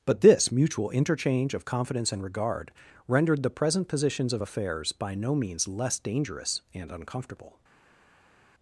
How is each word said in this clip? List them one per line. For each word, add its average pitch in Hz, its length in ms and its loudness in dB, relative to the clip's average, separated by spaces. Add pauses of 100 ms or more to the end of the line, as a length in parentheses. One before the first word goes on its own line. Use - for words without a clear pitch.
But 110 160 0
this - 300 8
mutual 123 380 2
interchange 135 640 0
of - 120 -6
confidence 123 460 -2
and 98 120 -4
regard 95 480 -4 (360)
rendered 147 360 4
the 127 60 2
present 160 380 0
positions 139 460 0
of 104 100 -4
affairs 90 520 -4
by 98 220 -6
no 117 200 -2
means 95 320 -2
less 107 320 -4
dangerous 107 640 -4 (120)
and 85 180 -12
uncomfortable. - 680 -12 (1040)